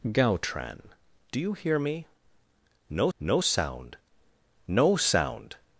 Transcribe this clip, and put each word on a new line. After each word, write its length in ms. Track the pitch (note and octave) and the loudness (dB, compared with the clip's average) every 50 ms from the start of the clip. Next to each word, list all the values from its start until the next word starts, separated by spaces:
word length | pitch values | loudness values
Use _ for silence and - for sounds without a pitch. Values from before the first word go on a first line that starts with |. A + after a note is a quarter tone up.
| - | -4
Gautran, 760 | A#2 G#2+ C3+ C3 A#2 G2 E2+ - - - D2 B1 A#1 G#1 - - - - _ _ _ _ _ _ _ | 0 2 4 4 4 2 0 -2 -4 -6 -6 -8 -8 -12 -14 -18 -20 -20 _ _ _ _ _ _ _
do 80 | - B2 | -6 -4
you 140 | E3 G#3 G3+ | -4 -4 -6
hear 240 | - - D#3+ D#3 | -4 -2 0 0
me? 300 | D3 C#3+ D3 D3+ E3 E3 - _ _ _ _ _ _ _ _ _ _ _ _ _ _ _ _ | 0 0 -2 -4 -6 -10 -16 _ _ _ _ _ _ _ _ _ _ _ _ _ _ _ _
No 220 | D2+ E2 A#2+ F#3 - _ | -2 0 0 0 0 _
no 220 | D2+ D#2+ A2+ F3+ | -2 0 0 2
sound 560 | F3 - - - D#2+ C#2+ B1+ B1 B1+ A#1+ - - _ _ _ _ _ _ _ _ _ _ _ _ _ | 2 0 0 0 0 -2 -4 -10 -12 -16 -18 -20 _ _ _ _ _ _ _ _ _ _ _ _ _
no 300 | - F2 A2 C#3 F#3 G3+ | 0 2 4 4 4 4
sound! 640 | E3+ - - - F2 D2 C2 A#1+ A1 - - - - _ _ _ | 2 2 2 2 2 2 0 -4 -10 -14 -18 -20 -20 _ _ _